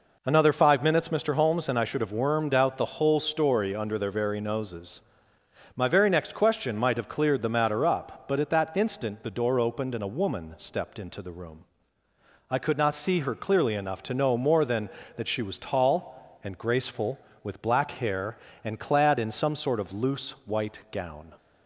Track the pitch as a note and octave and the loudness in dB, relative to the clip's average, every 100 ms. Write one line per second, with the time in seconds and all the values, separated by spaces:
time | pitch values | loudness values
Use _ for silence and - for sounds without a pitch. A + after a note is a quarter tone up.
0 | _ _ B2+ D#3 D#3 - D3 C#3+ D3+ E3 | _ _ 2 6 6 6 6 6 4 2
1 | - D#3 - C#3 D#3+ E3+ D3 A#2+ A2+ C3+ | 0 -2 0 2 2 0 0 -2 0 -2
2 | G#2+ G#2+ C3+ D#3 D3+ C3 C3 - A2+ - | -2 -2 0 0 2 4 2 2 -4 2
3 | D#3 D#3 - - D3 A#2+ G2 G2+ G#2+ G#2+ | 2 2 0 0 2 2 0 -2 -2 -2
4 | G2+ G2+ G#2 G#2 G#2+ A2 G#2 F2 F2 - | -2 0 -2 -2 -2 -4 -4 -10 -14 -18
5 | _ _ _ _ _ _ - - B2+ F3 | _ _ _ _ _ _ -16 -2 2 4
6 | G#3 E3 - - A3 G#3+ C3 G#2+ B2 A#2 | 4 2 0 2 2 2 -4 0 0 0
7 | G#2 - D3+ C3+ A2 A#2 A2+ G#2+ D#3+ G2+ | -4 0 2 2 0 2 2 2 0 0
8 | - - - C#3 D3+ D#3+ D#3 F#3 A3 - | -4 -18 -4 -2 2 0 2 0 -2 -2
9 | A2+ G#2 - G2+ A#2+ C3 A#2 A#2 C3 A#2+ | -6 -6 -8 -2 2 2 2 0 -4 -4
10 | G2 B2+ G3 G#2 D#2+ D#2+ - G#2+ F2 - | -4 -2 -2 -2 -8 -14 -6 -6 -4 -8
11 | F2+ - F2+ E2+ E2+ D#2 D#2+ _ _ _ | -10 -10 -12 -12 -14 -16 -20 _ _ _
12 | _ _ _ _ _ C3 - C#3+ D3 - | _ _ _ _ _ -2 0 2 0 0
13 | - F#3 C3+ A2 - F#3+ C3 G#2 G2 F#2+ | 0 0 0 -6 2 2 2 0 -4 -6
14 | - B2+ C3+ A#2+ C3+ D#3+ C3+ A#2 G#2+ - | -4 0 2 2 2 2 2 0 -2 -12
15 | - - A2 - G2+ - - C3 C3 E3+ | -16 -8 -6 -4 -4 -8 -2 2 4 2
16 | - - - - G2+ F#2 A2+ B2 - - | -2 -20 -20 -12 -10 -6 0 0 -2 -4
17 | A2 C#3 - - G#2 - A2+ B2 D3 - | -4 -4 -16 -10 -10 -4 0 2 0 -4
18 | A#2 F#2+ G2+ - - - A2+ A2 - C#3+ | -2 -2 -4 -8 -20 -10 -8 -8 0 4
19 | D3 C#3 A2 - D3+ D3+ C#3+ A#2 F#2 G2 | 4 2 -2 0 -2 0 -2 -2 -4 -2
20 | B2+ C#3 - - - G#2+ G#2+ - - G2+ | -2 -2 -8 -12 -4 -2 -2 -8 -8 -6
21 | E2+ D2+ E2 - _ _ | -6 -10 -18 -20 _ _